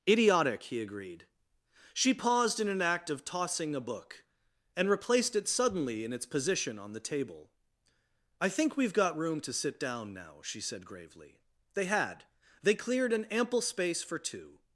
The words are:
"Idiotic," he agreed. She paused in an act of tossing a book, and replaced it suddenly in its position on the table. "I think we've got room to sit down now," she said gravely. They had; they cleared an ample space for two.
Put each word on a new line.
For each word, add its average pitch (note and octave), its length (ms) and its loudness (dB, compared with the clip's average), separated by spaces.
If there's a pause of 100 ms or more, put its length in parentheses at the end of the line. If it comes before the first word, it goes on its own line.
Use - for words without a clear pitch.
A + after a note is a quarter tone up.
"Idiotic," F#3 560 6
he A#2 180 -6
agreed. G2 460 -10 (640)
She B3+ 200 4
paused A#3+ 460 2
in G#3+ 100 0
an F#3+ 120 0
act E3+ 280 0
of C#3 160 -4
tossing E3+ 500 -4
a C3+ 60 -4
book, A2+ 420 -10 (520)
and F#3 140 0
replaced A#3+ 460 2
it G3+ 120 0
suddenly D#3 560 0
in A2+ 100 -4
its A#2+ 120 -6
position C#3 540 -2
on G#2 140 -12
the A2 60 -8
table. A2 520 -6 (880)
"I F#3 100 2
think D#4 260 0
we've B3 180 2
got F3+ 240 4
room D#3+ 240 -2
to B2 120 -8
sit - 260 -2
down A#2+ 340 -4
now," D#2+ 280 -14
she G#2+ 200 -10
said F#2+ 240 -8
gravely. E2 560 -18 (320)
They G3 120 -2
had; F3 400 -2 (380)
they G#3 100 6
cleared B3 400 0
an A3 120 -2
ample A#3 360 0
space F3+ 400 -2
for - 160 -8
two. D#2+ 440 -10 (140)